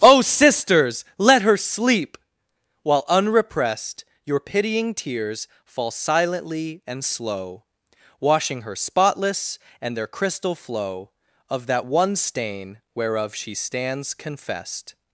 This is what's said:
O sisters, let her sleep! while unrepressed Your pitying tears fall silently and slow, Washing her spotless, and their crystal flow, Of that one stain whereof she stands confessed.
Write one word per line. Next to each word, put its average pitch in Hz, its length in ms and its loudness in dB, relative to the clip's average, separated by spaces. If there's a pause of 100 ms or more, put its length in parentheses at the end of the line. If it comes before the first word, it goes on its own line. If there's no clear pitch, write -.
O 262 180 10
sisters, 175 840 2 (140)
let 233 240 6
her 208 140 4
sleep! 214 600 -2 (640)
while 147 260 2
unrepressed 190 960 0 (220)
Your 143 140 0
pitying 220 560 -2
tears 110 520 -6 (160)
fall 117 280 -6
silently 160 960 -2
and 131 180 -8
slow, 98 600 -8 (540)
Washing 139 440 0
her 104 120 -10
spotless, - 840 -2 (200)
and 120 160 -6
their 110 120 -4
crystal 185 480 -4
flow, 101 560 -8 (380)
Of 127 180 -4
that 123 180 0
one 175 320 0
stain 101 640 -6 (140)
whereof 110 420 -4
she - 180 -12
stands 131 600 -6
confessed. - 840 -12 (180)